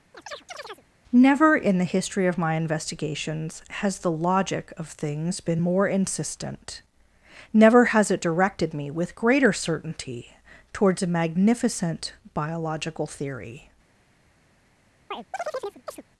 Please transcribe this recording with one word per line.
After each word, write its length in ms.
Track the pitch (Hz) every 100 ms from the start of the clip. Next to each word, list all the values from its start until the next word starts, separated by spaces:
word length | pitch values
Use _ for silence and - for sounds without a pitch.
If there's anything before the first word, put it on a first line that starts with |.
| _ - - 587 - 679 523 392 _ _ _
Never 440 | 247 262 277 311 311
in 220 | - 180
the 60 |
history 420 | 180 190 - - 180
of 120 | 170
my 180 | 160 160
investigations 1040 | 165 156 - 160 151 147 - 156 160 - -
has 300 | - 202 185
the 100 | 185
logic 640 | 156 175 190 190 151 - -
of 120 | 156
things 520 | - 151 147 165 -
been 220 | - 165
more 280 | 175 185 196
insistent; 920 | 196 185 - 151 - 135 139 - - _ _ _ _ _ - -
never 340 | 220 220 240
has 240 | 240 220 202
it 120 | 190
directed 520 | 175 165 196 - 160
me 160 | 147 143
with 240 | 160 180
greater 380 | - 226 277 254
certainty 840 | - - 160 160 - - 120 - _ - - _
towards 320 | - 196 180
a 40 | 175
magnificent 1040 | 170 165 160 202 240 240 - 170 - - - -
biological 720 | - 151 165 160 156 165 -
theory. 680 | 156 - 139 127 117 131 _ _ _ _ _ _ _ _ _ _ _ _ _ _ _ 403 - - 679 523 403 277 - - -